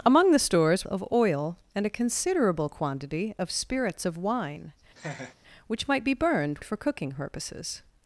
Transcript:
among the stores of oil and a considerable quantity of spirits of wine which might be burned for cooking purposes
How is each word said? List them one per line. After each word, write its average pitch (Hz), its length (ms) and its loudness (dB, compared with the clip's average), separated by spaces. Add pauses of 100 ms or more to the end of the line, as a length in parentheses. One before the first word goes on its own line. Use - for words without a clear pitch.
among 339 280 8
the 294 80 6
stores 165 440 4
of 190 280 -4
oil 175 440 2 (200)
and 202 100 -2
a 208 40 0
considerable 233 800 0
quantity 147 680 -4
of 180 140 -4
spirits 254 540 -4
of 170 120 -2
wine 170 540 -4 (960)
which - 220 -6
might 269 160 0
be 269 80 2
burned 190 500 0
for 214 140 -6
cooking - 360 -4
purposes - 720 -10 (220)